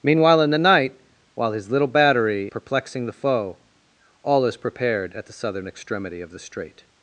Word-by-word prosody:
Meanwhile, 160 +2 +6
in 150 - +3
the 150 - +2
night, 160 -6 +4 0.4
while 115 -1 -2
his 105 -2 -8
little 140 +3 +1
battery 120 -9 +2
perplexing 130 +3 -6
the 115 - -8
foe, 120 -9 -3 0.6
all 140 -2 +2
is 115 - -2
prepared 105 -8 -4
at - - -12
the - - -21
southern 95 -2 -8
extremity 95 -2 -10
of 85 -2 -14
the 90 - -17
strait. - - -14
125 Hz, 180 wpm, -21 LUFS, 100-145 Hz, 0.6 s, Meanwhile